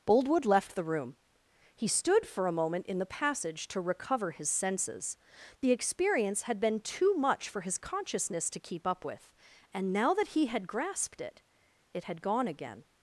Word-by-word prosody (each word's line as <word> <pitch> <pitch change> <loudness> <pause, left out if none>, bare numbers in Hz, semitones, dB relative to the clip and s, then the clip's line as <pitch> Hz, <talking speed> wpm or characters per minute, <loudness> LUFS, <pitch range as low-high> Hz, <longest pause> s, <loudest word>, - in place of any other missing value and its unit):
Boldwood 270 +8 +5
left 195 -1 +4
the 185 - -2
room. 155 -5 -4 0.6
He 225 - -2
stood 405 - +4
for 190 -2 -2
a 170 -2 -1
moment 165 +3 -1
in 190 -2 -3
the 190 - -1
passage 185 - -2
to 190 - -3
recover 185 +3 -1
his 150 -2 -3
senses. 190 +3 0 0.4
The 260 -2 +4
experience 240 - +2
had 240 -4 -3
been 220 0 +1
too 380 - +2
much 275 -4 +1
for 205 - -6
his 185 -1 -1
consciousness 215 - -2
to - - -8
keep 180 -3 -10
up 185 -1 -1
with, - - -10 0.4
and 190 -1 -2
now 245 - +4
that 415 +1 +1
he 310 -2 +2
had 230 -6 -4
grasped 305 - -3
it - - -10 0.5
it 175 0 -7
had 170 -2 -8
gone 225 +7 +1
again. - - -10
205 Hz, 185 wpm, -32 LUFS, 180-265 Hz, 0.6 s, Boldwood